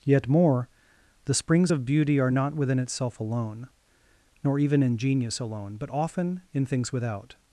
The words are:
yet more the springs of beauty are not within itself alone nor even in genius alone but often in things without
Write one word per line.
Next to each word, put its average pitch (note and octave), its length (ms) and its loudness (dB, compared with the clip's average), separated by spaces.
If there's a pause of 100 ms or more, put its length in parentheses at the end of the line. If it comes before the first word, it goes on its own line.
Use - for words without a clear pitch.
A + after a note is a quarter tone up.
yet C#3 240 2
more C#3 400 4 (580)
the C#3 80 -2
springs E3 400 2
of C#3 140 0
beauty C#3+ 360 2
are B2+ 100 2
not C3+ 240 0
within C3+ 240 0
itself B2+ 400 -6
alone A2 500 -6 (760)
nor C#3 140 2
even C#3+ 240 4
in A#2+ 140 2
genius B2+ 440 -2
alone G#2+ 360 -8
but C#3+ 140 -10
often F3 520 -4 (100)
in C3+ 140 0
things B2+ 260 -2
without A2+ 440 -6 (160)